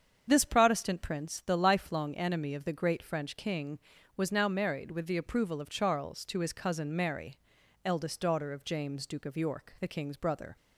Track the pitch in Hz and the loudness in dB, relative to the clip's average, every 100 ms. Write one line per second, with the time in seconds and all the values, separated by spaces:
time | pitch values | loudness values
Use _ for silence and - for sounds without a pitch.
0 | _ _ - 285 - 240 233 220 - 180 | _ _ 4 6 6 6 6 6 0 -4
1 | - 151 156 - - 175 190 196 - 160 | -4 -6 -6 -8 0 4 6 4 2 -2
2 | 147 143 175 175 147 143 143 147 175 170 | -2 -2 0 0 -2 -4 -6 0 0 0
3 | - 160 143 - 220 175 143 151 _ - | -4 -6 -6 -6 -4 -4 -4 -10 _ -20
4 | - - 190 208 208 185 202 139 - 170 | -14 -4 0 2 2 2 0 -2 -4 -6
5 | 165 170 - 240 202 156 147 - 202 147 | -2 -2 0 0 0 -2 -6 0 0 2
6 | 139 - - 185 165 - 185 165 147 165 | -2 -10 -6 -2 -2 -2 -2 -2 -2 0
7 | 175 139 82 - _ _ _ _ 190 175 | 0 -2 -8 -16 _ _ _ _ -2 0
8 | 160 - 175 160 147 139 - 156 143 139 | -2 0 2 2 0 -8 -4 -2 -2 -4
9 | - 147 147 160 160 131 - - 185 - | -6 -6 -6 -2 -2 -2 -10 -8 -6 -4
10 | 143 143 175 147 - - _ | -6 -2 -2 -2 -8 -14 _